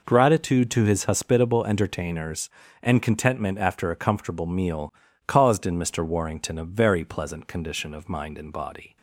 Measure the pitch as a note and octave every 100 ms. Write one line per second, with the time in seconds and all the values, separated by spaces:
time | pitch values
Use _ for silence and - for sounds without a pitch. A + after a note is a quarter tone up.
0 | - A#2+ C3+ D#3 - C3 A#2+ - G#2 G2
1 | - G2 - B2 A#2+ A#2 G#2+ G#2 G2+ -
2 | F2 E2+ D#2+ D#2 - _ - _ A#2 B2
3 | - A2 B2+ C3 G2+ G2 F#2 - F2 E2+
4 | - G#2 - E2 E2+ F2+ F2+ D#2 D2+ _
5 | _ _ - C#3+ C3 G2+ F#2+ E2+ E2 -
6 | D#2+ E2+ D#2+ D#2 - D#2+ E2 G2+ A2 F2+
7 | D#2+ - D2+ D#2 - F2 D#2+ D2 D#2 D2+
8 | D#2 D#2+ D2+ D2 D2+ D#2 C#2 - - _